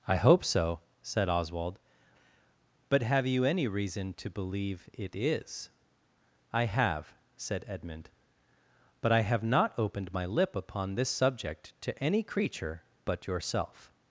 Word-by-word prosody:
"I -, -, +4 dB
hope -, -, +8 dB
so," 85 Hz, 0 st, +2 dB, 0.2 s
said 100 Hz, -2 st, 0 dB
Oswald; 85 Hz, +1 st, -1 dB, 1.1 s
"but 140 Hz, -2 st, +5 dB
have 135 Hz, +2 st, +3 dB
you 130 Hz, 0 st, +3 dB
any 150 Hz, 0 st, +3 dB
reason 100 Hz, -2 st, -3 dB
to 105 Hz, -, -8 dB
believe 95 Hz, -1 st, -5 dB
it -, -, -8 dB
is?" -, -, -2 dB, 0.8 s
"I 115 Hz, +1 st, +3 dB
have," 100 Hz, -, +1 dB, 0.2 s
said -, -, -4 dB
Edmund; 80 Hz, -2 st, -9 dB, 0.9 s
"but 115 Hz, -, +2 dB
I 115 Hz, 0 st, +7 dB
have 115 Hz, 0 st, +1 dB
not 135 Hz, -, +4 dB
opened 100 Hz, -4 st, -2 dB
my 90 Hz, -1 st, -2 dB
lip 165 Hz, -, +1 dB
upon 95 Hz, 0 st, -4 dB
this 125 Hz, +1 st, +1 dB
subject 130 Hz, -2 st, 0 dB
to -, -, -5 dB
any 205 Hz, +10 st, +3 dB
creature 85 Hz, -, -3 dB, 0.2 s
but -, -, -3 dB
yourself. -, -, -3 dB
100 Hz, 140 wpm, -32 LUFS, 90-130 Hz, 1.1 s, hope